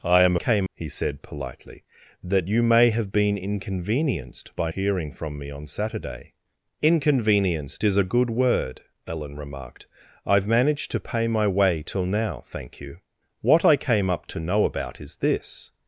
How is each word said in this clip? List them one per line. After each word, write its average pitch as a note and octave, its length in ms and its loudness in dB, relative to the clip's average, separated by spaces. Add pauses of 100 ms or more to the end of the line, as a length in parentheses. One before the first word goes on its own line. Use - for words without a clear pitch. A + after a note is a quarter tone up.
"I F2+ 200 6
am F2+ 120 4
came," G2+ 360 0
he E2 160 -8
said D2 340 -4
politely, C2 640 -10 (380)
"that F2+ 260 0
you A2 140 2
may A#2 280 6
have G#2+ 220 -2
been G#2 240 2
inconvenienced G2 1200 -4
by E2 140 0
hearing F#2+ 400 -2
from D2 260 -6
me C#2+ 140 -6
on C#2+ 160 -8
Saturday." D2+ 680 -6 (460)
"'Inconvenienced' G#2+ 1000 2
is G2 140 4
a F#2+ 160 2
good B2 180 2
word," A2 520 0 (240)
Ellen D2 300 -6
remarked. C#2 500 -10 (380)
"I've G2+ 220 2
managed B2+ 460 2
to G2+ 80 -2
pay A#2 260 -2
my A2 200 2
way F#2 380 2
till F#2 220 -2
now, F#2+ 340 -2
thank - 380 -10
you. C#2+ 200 -10 (420)
What D3 240 4
I D#3 120 6
came G#2 320 0
up F2 180 -2
to - 140 -8
know F#2+ 240 2
about C#2+ 360 -4
is D2 160 -12
this!" - 560 -4 (140)